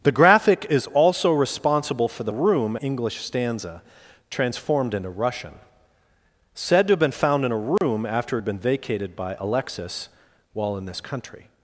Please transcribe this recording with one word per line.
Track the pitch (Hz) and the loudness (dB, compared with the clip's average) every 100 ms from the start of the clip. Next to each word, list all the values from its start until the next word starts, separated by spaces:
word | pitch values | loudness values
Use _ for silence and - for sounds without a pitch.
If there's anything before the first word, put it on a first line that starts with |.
The | 143 | 2
"Graphic" | 127 170 214 214 190 - | 6 8 8 6 2 2
is | 143 - | 0 2
also | 143 170 175 180 | 4 4 4 2
responsible | 151 131 - 147 147 139 127 117 | 2 0 0 0 0 0 -2 -2
for | - | -2
the | 110 | -6
room | 107 185 170 110 | 0 2 2 0
English | 113 139 131 117 - | -2 -4 -2 -4 -6
stanza | - 127 120 117 92 85 - - - - _ | -6 -2 -2 -4 -8 -14 -20 -20 -20 -20 _
transformed | - 123 - - 147 127 | -2 -2 -2 -2 0 0
into | 101 92 | -2 -6
Russian, | 92 123 - 82 71 - _ _ _ _ _ _ _ _ | -2 -4 -4 -14 -18 -20 _ _ _ _ _ _ _ _
said | - - 175 202 | -14 2 2 4
to | |
have | 190 | 2
been | 151 | 2
found | - 151 143 | 2 0 2
in | 131 | 0
a | 113 | -2
room | 110 190 156 107 | 0 0 2 0
after | 110 113 - 120 | -2 -2 -2 -4
it | |
had | 104 | -2
been | 101 | -2
vacated | 117 135 - 104 98 87 | 0 -2 -2 -4 -4 -6
by | 92 - | -8 -4
Alexis | 101 123 131 - 87 - - _ _ _ _ | -2 -2 -2 -10 -10 -10 -14 _ _ _ _
while | 107 104 101 | -6 -4 -4
in | 95 | -8
this | 87 | -12
country. | - 131 - - - _ | -10 -10 -10 -20 -20 _